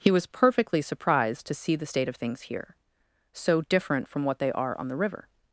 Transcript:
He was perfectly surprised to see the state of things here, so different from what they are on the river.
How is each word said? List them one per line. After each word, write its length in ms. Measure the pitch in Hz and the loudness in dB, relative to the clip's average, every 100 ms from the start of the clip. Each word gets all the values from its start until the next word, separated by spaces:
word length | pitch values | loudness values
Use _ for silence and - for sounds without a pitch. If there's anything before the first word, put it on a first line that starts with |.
He 80 | 202 | 4
was 160 | 185 | 4
perfectly 560 | - - 254 247 220 160 | 0 4 4 4 0 -2
surprised 640 | - 143 - 143 113 117 | -2 -4 2 2 2 -2
to 80 | - | -8
see 220 | 147 - | -6 -2
the 100 | 156 | -2
state 240 | 156 139 127 | -2 -2 -2
of 80 | |
things 280 | 120 117 117 | -4 -8 -8
here, 340 | - 98 - - _ _ _ _ _ | -10 -10 -10 -20 _ _ _ _ _
so 300 | - - 165 | -4 0 0
different 440 | 156 185 - 139 - | 2 0 2 -2 -2
from 160 | 143 | -4
what 160 | 139 135 | -2 -2
they 140 | 135 | -2
are 260 | - 131 - | -2 -4 -6
on 80 | 127 | -6
the 80 | |
river. 320 | 131 202 - - _ _ | -4 -6 -6 -18 _ _